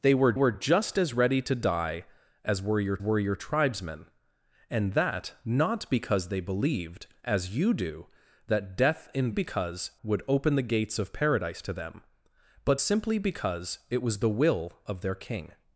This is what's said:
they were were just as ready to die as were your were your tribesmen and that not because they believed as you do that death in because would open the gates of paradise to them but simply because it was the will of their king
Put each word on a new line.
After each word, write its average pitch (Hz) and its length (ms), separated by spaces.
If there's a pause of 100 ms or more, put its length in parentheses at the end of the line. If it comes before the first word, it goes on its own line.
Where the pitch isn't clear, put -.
they 139 120
were 131 200
were 127 200
just 165 460
as 160 160
ready 127 280
to 131 140
die 85 500 (380)
as 101 180
were 107 180
your 98 220
were 107 180
your 101 180
tribesmen 92 720 (640)
and 104 240
that 120 400 (120)
not 156 440
because 101 400
they 98 100
believed 95 680 (160)
as 95 320
you 196 180
do 85 340 (400)
that 98 300
death 127 360
in 131 180
because 95 640 (120)
would 104 240
open 139 280
the 135 60
gates 110 360
of 101 160
paradise 101 480
to 92 120
them 82 280 (640)
but 139 160
simply 220 380
because 95 640 (100)
it 123 120
was 110 180
the 113 100
will 107 440 (120)
of 92 160
their 95 140
king 90 380 (220)